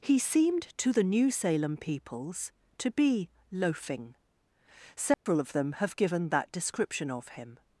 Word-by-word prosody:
He 280 Hz, -1 st, +5 dB
seemed 335 Hz, +6 st, +3 dB
to 255 Hz, -, +3 dB
the 230 Hz, -4 st, +4 dB
New 220 Hz, +8 st, +4 dB
Salem 155 Hz, -8 st, +1 dB
peoples 145 Hz, +1 st, -6 dB, 0.3 s
to 255 Hz, -, 0 dB
be 245 Hz, -, +3 dB, 0.2 s
"loafing"; 145 Hz, -10 st, -3 dB, 0.8 s
several 210 Hz, -, +2 dB
of 140 Hz, -, -4 dB
them 145 Hz, -1 st, 0 dB
have 205 Hz, +5 st, -2 dB
given 175 Hz, -4 st, +1 dB
that 145 Hz, -3 st, +1 dB
description 175 Hz, -, -2 dB
of 125 Hz, -1 st, -8 dB
him. 120 Hz, 0 st, -15 dB
175 Hz, 145 wpm, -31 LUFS, 145-230 Hz, 0.8 s, He